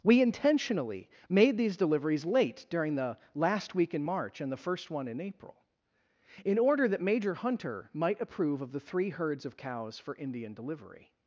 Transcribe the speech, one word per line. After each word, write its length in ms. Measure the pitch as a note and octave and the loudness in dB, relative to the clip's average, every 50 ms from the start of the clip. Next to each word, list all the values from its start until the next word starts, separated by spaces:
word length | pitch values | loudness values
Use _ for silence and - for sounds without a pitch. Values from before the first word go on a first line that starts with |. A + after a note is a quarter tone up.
| - | 8
We 180 | F#3+ A#3+ B3 | 8 8 8
intentionally 880 | C4 A#3+ - - - C#4+ D#4 C#4+ - - A3+ E3+ C3 A2 G2+ F#2+ - _ _ - - _ | 6 4 2 2 4 4 4 4 0 -2 -2 -2 -2 -4 -6 -8 -10 _ _ -20 -6 _
made 280 | F#3 G3 G#3+ A3 A3 | 6 6 6 6 6
these 200 | G#3 A#3 G#3+ F#3 | 2 0 -2 2
deliveries 480 | - F#3 D#3 D#3 D3 C#3 D#3 D#3 D3 C#3+ | 2 2 4 4 2 2 0 0 0 0
late 400 | E3+ A3+ C4 A3 B2 - - - _ | 0 2 2 2 2 -2 -10 -10 _
during 260 | E3+ E3+ D#3 D#3 D3+ | -4 -2 -2 0 -2
the 220 | C3+ C3 B2 G#2+ - - _ _ | -2 -2 -4 -6 -8 -16 _ _
last 400 | D3 E3 F3 G#3 G3+ - - - | 0 0 2 0 0 -4 -4 0
week 180 | F3+ E3+ E3+ - | 0 0 0 0
in 100 | D3+ | -4
March 380 | D3 D#3+ F#3 F#3 B2+ G2 - - | -4 -2 -4 -4 -4 -6 -8 -8
and 100 | C#3+ C3+ | -6 -6
the 60 | C3 | -6
first 340 | B2 - F3+ F3+ F3 - - | -6 -4 -6 -6 -6 -6 -8
one 180 | E3 C#3+ C3 A#2+ | -8 -6 -6 -6
in 120 | A2+ C3 | -8 -8
April 360 | F3+ G3+ G3 _ - - - _ _ _ _ _ _ _ _ _ _ _ _ _ _ _ - - - | -8 -10 -12 _ -20 -20 -20 _ _ _ _ _ _ _ _ _ _ _ _ _ _ _ -20 -6 0
in 140 | G3 G3+ A3+ | 2 2 4
order 300 | A#3 C4+ D4 C#4+ C4+ G#3+ | 6 4 4 4 4 2
that 140 | G3 - | 2 0
Major 320 | F3 F#3+ G#3+ B3 G3+ G3+ F3 | 2 0 0 2 0 -2 -4
Hunter 560 | - - B3 B3+ - - C#3+ A2 F#2+ - - - | -2 -2 -2 -2 -2 -4 -6 -8 -8 -12 -10 -4
might 260 | D3+ E3 F3 G3+ - | -2 0 0 0 -2
approve 420 | A3 - - - F3 D3 C#3+ C3+ | -6 -8 -2 -2 0 0 0 -2
of 100 | C#3 B2 | -6 -8
the 100 | C3+ C#3+ | -8 -10
three 280 | - - - F3+ F#3+ G3+ | -10 -4 -2 -2 -2 -2
herds 360 | C#3+ E3 E3+ D#3 D3 C3+ - | -4 -4 -4 -4 -4 -6 -8
of 120 | C3+ - | -12 -12
cows 400 | - - C3 B2 A#2 A2 A2 A2+ | -10 -10 -8 -8 -8 -8 -10 -12
for 180 | - - - C#3 | -12 -12 -12 -10
Indian 380 | - D3 C3+ B2 A#2+ A2+ G#2+ G#2+ | -8 -8 -8 -8 -8 -10 -10 -12
delivery. 580 | A2 A2+ C#3 D#3+ C#3+ G#2 F2+ - E2 F2 _ _ _ _ | -12 -10 -10 -10 -10 -12 -20 -20 -20 -20 _ _ _ _